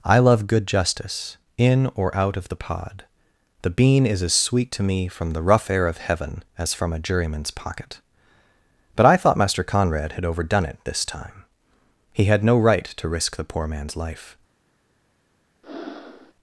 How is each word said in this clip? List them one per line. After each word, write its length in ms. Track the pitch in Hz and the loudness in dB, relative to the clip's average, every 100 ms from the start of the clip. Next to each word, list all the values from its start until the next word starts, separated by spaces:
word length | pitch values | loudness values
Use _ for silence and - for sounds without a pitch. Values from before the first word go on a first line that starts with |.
I 140 | - 113 | 4 6
love 300 | 127 117 101 | 6 4 4
good 180 | 113 | 0
justice, 720 | 98 101 90 - 98 - - - _ - | 2 0 0 -4 -10 -10 -12 -16 _ 0
in 320 | 123 127 131 | 4 4 2
or 220 | - 92 98 | 0 -2 0
out 180 | 98 | -2
of 140 | 95 90 | -2 -8
the 60 | |
pod. 480 | 90 - 87 - - - _ _ _ _ _ | -10 -6 -8 -8 -16 -20 _ _ _ _ _
The 80 | 92 | -4
bean 380 | 85 131 135 127 | 4 6 6 4
is 160 | 98 | 0
as 100 | 87 | 0
sweet 380 | - - 123 - | 0 0 -2 -2
to 120 | - | -2
me 240 | 98 95 90 | 0 0 -4
from 260 | - 85 | -4 -4
the 100 | 80 | -2
rough 260 | 85 110 - | 4 4 4
air 160 | 95 | 0
of 120 | 87 82 | 0 -2
heaven 440 | - 85 73 78 - - | -4 -4 -4 -10 -14 -8
as 160 | 82 | -6
from 180 | - 87 | -4 -4
a 60 | 82 | -4
juryman's 540 | 80 90 82 76 76 | -2 -2 -2 -6 -8
pocket. 480 | - - - - - _ _ _ _ _ _ _ _ _ | -10 -12 -12 -14 -18 _ _ _ _ _ _ _ _ _
But 100 | - | 4
I 100 | 120 | 6
thought 220 | 180 156 - | 6 2 2
Master 260 | 98 - | 0 0
Conrad 500 | 87 101 95 78 76 | -2 0 0 -2 -6
had 120 | - | -6
overdone 400 | 87 82 82 104 | -6 -4 -2 -2
it 140 | 78 - | -2 -8
this 200 | - - | -8 -6
time. 400 | - - - - _ _ _ _ _ _ _ | -8 -10 -14 -18 _ _ _ _ _ _ _
He 120 | - | 0
had 200 | 101 104 | 2 4
no 140 | 110 120 | 4 4
right 280 | 110 95 - - | 4 2 -2 -10
to 100 | 80 | -6
risk 280 | 82 - | -4 -4
the 80 | - | -6
poor 240 | 78 82 80 | -8 -6 -6
man's 280 | 76 73 | -8 -8
life. 420 | 78 82 80 - - _ _ _ _ _ _ _ _ _ _ _ _ - - - - - - - _ | -8 -10 -10 -18 -20 _ _ _ _ _ _ _ _ _ _ _ _ -18 -14 -14 -16 -20 -20 -20 _